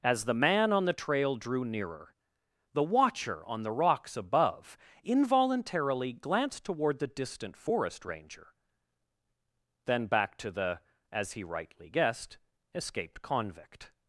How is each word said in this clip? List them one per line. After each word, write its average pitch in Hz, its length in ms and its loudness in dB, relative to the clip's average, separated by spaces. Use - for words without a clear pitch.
As 120 220 2
the 120 80 2
man 196 400 4
on 196 120 2
the 175 80 2
trail 139 420 0
drew 123 280 -4
nearer, 92 520 -6
the 147 100 2
watcher 170 640 0
on 110 160 -4
the 110 100 -2
rocks 147 460 2
above 113 580 0
involuntarily 240 1080 2
glanced 190 520 -2
toward 151 360 0
the 147 80 -2
distant 117 480 -8
Forest 170 480 -2
Ranger; 80 500 -12
then 120 220 0
back 104 320 0
to 110 100 -6
the 90 320 -2
as 104 220 -4
he 107 100 -8
rightly 82 480 -10
guessed 131 480 0
escaped - 480 -8
convict. 104 720 -6